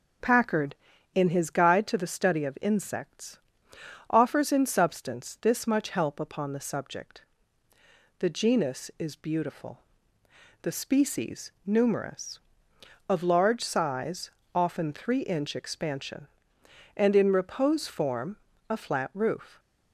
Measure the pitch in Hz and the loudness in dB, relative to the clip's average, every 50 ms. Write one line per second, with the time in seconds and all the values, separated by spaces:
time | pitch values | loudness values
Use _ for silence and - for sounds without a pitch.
0 | _ _ _ _ - - 247 247 233 - - 160 143 143 - _ _ _ _ _ | _ _ _ _ 2 4 4 4 4 2 0 -2 -2 -2 -8 _ _ _ _ _
1 | _ _ _ 190 180 180 160 180 165 - _ 185 175 170 175 196 220 - - 190 | _ _ _ 2 2 4 2 0 0 0 _ 4 6 6 6 4 2 0 -4 -4
2 | 180 165 - - - 190 170 156 147 139 135 - - 208 214 196 - - - 110 | -4 -6 -4 0 0 2 2 2 -2 -4 -6 -4 -2 0 0 0 -2 -4 -8 -8
3 | 135 _ _ - - - - _ _ _ _ _ _ _ - - - - - - | -8 _ _ -18 -18 -18 -18 _ _ _ _ _ _ _ -20 -20 -20 -20 -20 -20
4 | - _ - 226 247 233 - 294 294 - 294 269 269 - - - 180 160 - - | -8 _ 6 6 6 6 4 0 2 2 2 2 2 2 2 2 2 2 0 -8
5 | _ 139 117 123 - - - _ - 214 240 - - 233 220 214 - - - 196 | _ -10 -10 -8 -10 -14 -18 _ 0 0 0 0 -2 -2 -2 -2 -2 -4 -4 -2
6 | 160 143 - - 156 _ - - 147 139 139 139 - - - 139 135 _ - - | -2 -2 -4 -6 -10 _ -8 -8 -8 -6 -8 -8 -8 -8 -8 -8 -8 _ -14 -14
7 | - _ _ - _ _ _ _ _ _ _ _ _ _ _ _ _ _ _ _ | -14 _ _ -20 _ _ _ _ _ _ _ _ _ _ _ _ _ _ _ _
8 | _ _ _ _ - 175 156 - 214 226 254 233 160 127 131 - - - _ _ | _ _ _ _ -4 -4 -2 0 2 2 4 4 2 0 -4 -8 -14 -16 _ _
9 | 170 156 - _ - 151 156 160 151 139 - - - 117 120 _ _ _ _ _ | -8 -8 -8 _ -8 -4 -4 -4 -4 -6 -10 -12 -16 -16 -16 _ _ _ _ _
10 | _ _ _ _ _ _ _ - - - _ _ - 170 - - - _ 269 269 | _ _ _ _ _ _ _ -20 -20 -20 _ _ -6 -6 -6 -6 -2 _ 2 2
11 | 285 - - - 117 - - - - - _ _ _ 190 208 226 247 240 185 123 | 4 2 0 -6 -6 -6 -8 -12 -14 -18 _ _ _ 0 2 4 4 4 2 -2
12 | - - - - - - - - _ _ _ _ _ _ _ _ - - - _ | -4 -8 -10 -14 -14 -14 -14 -18 _ _ _ _ _ _ _ _ -20 -20 -20 _
13 | _ - 196 170 175 175 175 175 185 214 240 233 - - - 208 165 147 131 127 | _ -2 -2 0 2 4 4 6 6 4 2 0 -4 -2 -2 -2 0 0 -4 -4
14 | 127 151 180 - - - _ _ _ _ _ 180 175 175 - - 165 151 147 - | -6 -8 -8 -10 -12 -14 _ _ _ _ _ 0 0 0 0 -4 -4 -4 -6 -6
15 | - - 247 269 - - 185 151 147 - - 131 - - - _ 170 156 139 139 | -2 -2 -2 -2 0 -2 -2 -2 -2 -4 -6 -10 -8 -10 -8 _ -4 -4 -4 -6
16 | - - - - 147 _ _ _ _ _ _ _ _ _ - - - _ _ - | -8 -10 -12 -14 -16 _ _ _ _ _ _ _ _ _ -20 -20 -20 _ _ 2
17 | 208 202 202 202 196 196 190 185 185 - - - 269 285 320 294 - - - - | 2 6 6 6 6 6 4 2 0 -2 -2 0 2 2 2 0 -2 -8 -4 -2
18 | 156 139 123 117 123 175 208 _ _ _ _ _ _ _ 220 220 - - 151 135 | -2 -2 -2 -4 -6 -8 -10 _ _ _ _ _ _ _ -6 -6 -2 -2 -2 -2
19 | 131 - _ 190 220 220 151 - - - - _ _ _ _ _ _ _ | -2 -4 _ -2 0 0 0 -2 -8 -20 -20 _ _ _ _ _ _ _